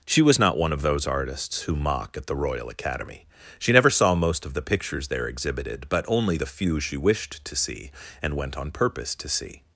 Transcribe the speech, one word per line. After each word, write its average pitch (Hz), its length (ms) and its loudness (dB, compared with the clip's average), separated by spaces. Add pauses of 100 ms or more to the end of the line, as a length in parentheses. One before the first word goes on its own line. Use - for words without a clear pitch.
She - 160 4
was 147 180 8
not 95 180 4
one 80 160 2
of 73 80 -2
those 73 260 0
artists 67 560 -4
who 82 120 -2
mock 71 420 -2
at 65 80 -10
the 69 100 -4
Royal 65 340 -4
Academy; - 580 -8 (320)
she - 120 2
never 123 200 10
saw 92 240 6
most 82 320 0
of 69 80 -8
the 73 80 -2
pictures 73 460 -2
there 62 180 -4
exhibited, 64 640 -6
but 85 180 0
only 110 300 0
the 67 100 -4
few 82 320 -2
she 71 180 -6
wished - 480 -2
to - 100 -10
see, 58 360 -6 (280)
and 73 160 -4
went 69 220 -4
on 73 140 -8
purpose 64 420 -4
to - 160 -10
see. - 320 -6 (140)